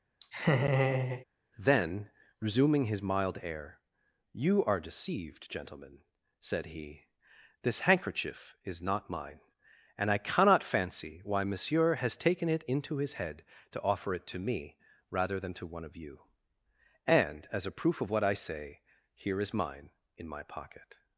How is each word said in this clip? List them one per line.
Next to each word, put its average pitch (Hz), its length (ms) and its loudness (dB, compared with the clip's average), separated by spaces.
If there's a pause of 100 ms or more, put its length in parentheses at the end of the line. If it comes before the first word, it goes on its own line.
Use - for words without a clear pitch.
(1600)
Then, 104 520 2 (300)
resuming 131 460 4
his 104 160 -2
mild 95 400 -2
air, 78 380 -10 (520)
"You 180 320 2
are 101 160 4
deceived, 85 720 -6
gentlemen," 71 540 -10 (360)
said 80 280 -2
he, 76 380 -12 (560)
"this 123 180 2
handkerchief - 840 0
is 85 180 -6
not 98 280 -2
mine, 73 300 -8 (560)
and 104 140 0
I 104 80 4
cannot 190 460 6
fancy 87 580 -2
why 98 220 0
Monsieur 156 500 2
has 123 220 0
taken 175 320 2
it 160 160 0
into 143 360 -2
his 143 160 -2
head 78 300 -6 (280)
to - 100 -6
offer 95 320 0
it 87 140 -6
to 95 100 -6
me 90 400 -4 (320)
rather 92 300 0
than 92 140 -6
to - 120 -10
one 82 180 -8
of 80 120 -14
you; 73 260 -14 (840)
and 80 460 2
as 98 160 -4
a 95 60 -4
proof - 280 0
of 101 120 -2
what 107 120 2
I 101 120 4
say, 76 460 -6 (340)
here 98 260 -2
is 104 120 -2
mine 76 380 -4 (260)
in 85 100 -12
my 76 160 -10
pocket." - 560 -14 (200)